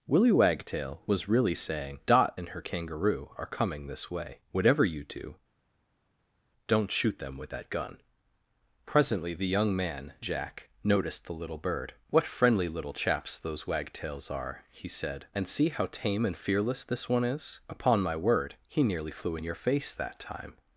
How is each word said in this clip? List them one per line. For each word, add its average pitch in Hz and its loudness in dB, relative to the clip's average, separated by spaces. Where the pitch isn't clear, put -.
Willy 214 6
Wagtail 82 2
was 98 0
really 110 4
saying, 71 -2
"Dot 120 6
and 87 -8
her 85 -8
Kangaroo 82 -2
are - -8
coming 76 -4
this - -6
way. 78 -6
Whatever 117 4
you 78 -2
do, - -12
don't 107 4
shoot - 0
them 67 -8
with 65 -10
that - -10
gun." - -6
Presently 90 2
the 92 -2
young 98 2
man, 76 -4
Jack, - -6
noticed 101 0
the 85 -6
little 80 -6
bird. 73 -4
"What 151 4
friendly 101 2
little 78 -6
chaps - -2
those 78 -6
wagtails 76 -6
are," 65 -6
he - -12
said, 71 -4
"and 98 0
see - 4
how - 0
tame 104 0
and 92 -2
fearless 104 0
this - -6
one 123 2
is. 131 -4
Upon 117 2
my 85 0
word, 87 0
he - 0
nearly 85 0
flew 82 -4
in 80 -6
your 82 -4
face 139 0
that - -8
time!" - -10